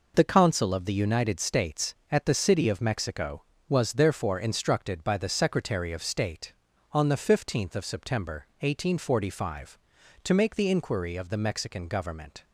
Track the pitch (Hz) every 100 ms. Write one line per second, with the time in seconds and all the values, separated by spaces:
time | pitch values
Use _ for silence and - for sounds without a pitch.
0 | _ - 160 196 175 - 101 92 90 98
1 | 101 117 110 90 - 131 85 - - -
2 | _ 147 - 131 - 180 127 98 110 107
3 | - - 73 73 _ _ _ 135 113 117
4 | 156 - 110 92 113 - - 120 - 87
5 | 107 101 95 - 160 143 - 95 87 82
6 | - - 101 80 - _ _ _ _ 151
7 | 147 139 - 214 - 123 92 104 - -
8 | - 123 82 76 - _ 143 147 180 180
9 | - 120 95 - 92 73 67 - _ _
10 | - - - 185 220 - 196 185 - 107
11 | 87 90 90 107 107 - - 98 85 104
12 | 87 80 73 - _